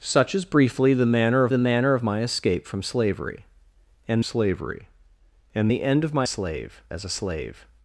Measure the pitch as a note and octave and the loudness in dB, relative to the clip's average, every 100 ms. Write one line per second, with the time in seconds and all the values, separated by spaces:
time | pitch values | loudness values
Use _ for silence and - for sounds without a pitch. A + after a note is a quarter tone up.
0 | - C#3+ B2+ G3 F3+ D3+ B2+ - C3 C3 | 2 2 2 -2 2 4 4 4 2 4
1 | A#2+ A#2 A2+ C3 B2 B2+ B2 A#2+ C3+ C3 | 4 4 4 4 2 2 2 2 2 0
2 | A2+ G#2 A#2+ - A2 E2+ - G2 - B2+ | 0 -2 -4 -2 0 -2 -4 -8 -4 -2
3 | G#2+ F#2 - - - _ _ _ _ _ | 0 -2 -8 -10 -20 _ _ _ _ _
4 | - A2+ A2+ A#2+ G#2 F2+ - - - _ | -2 -2 0 0 0 -2 -6 -10 -16 _
5 | _ _ _ _ _ G#2+ G#2+ B2+ C3+ C#3+ | _ _ _ _ _ 0 0 0 0 0
6 | D#3 C#3+ B2+ - F#2 D2+ A1 - _ F2 | 0 -2 -4 -4 -6 -6 -10 -16 _ -10
7 | F2+ - G2 D#2+ A#1 - - _ | -8 -6 -6 -6 -8 -14 -20 _